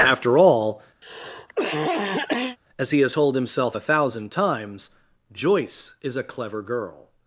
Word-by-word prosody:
After 130 Hz, -2 st, +5 dB
all, 110 Hz, -, +5 dB, 2.0 s
as 130 Hz, -, +5 dB
he 145 Hz, -1 st, +4 dB
has 130 Hz, -2 st, +4 dB
told 140 Hz, 0 st, +2 dB
himself 125 Hz, -1 st, 0 dB
a -, -, -5 dB
thousand 130 Hz, -9 st, 0 dB
times, 110 Hz, -, -2 dB, 0.4 s
Joyce -, -, 0 dB
is 135 Hz, -1 st, -4 dB
a 130 Hz, -, -3 dB
clever 110 Hz, -4 st, -9 dB
girl. 120 Hz, +4 st, -8 dB
125 Hz, 125 wpm, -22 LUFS, 110-140 Hz, 2.0 s, After